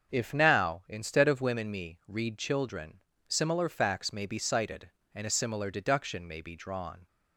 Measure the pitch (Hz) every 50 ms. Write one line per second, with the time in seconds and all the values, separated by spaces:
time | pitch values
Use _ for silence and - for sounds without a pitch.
0 | _ _ - 127 110 - - 143 156 160 143 110 92 82 82 87 - - - 107
1 | 110 - - 143 143 147 143 127 131 123 120 117 110 107 101 98 87 82 82 _
2 | _ - 98 110 113 117 110 - - - 143 139 135 113 98 87 78 78 - -
3 | _ _ _ _ _ _ - - 156 160 165 175 175 160 - - 117 101 95 -
4 | - - - 104 101 92 110 107 - - 135 117 110 - 76 - - - _ _
5 | _ _ _ 104 104 107 - - 131 117 110 104 101 98 85 101 95 - 139 143
6 | - - - 90 87 85 78 80 82 85 85 82 - 95 95 95 90 80 90 90
7 | 87 _ _ _ _ _ _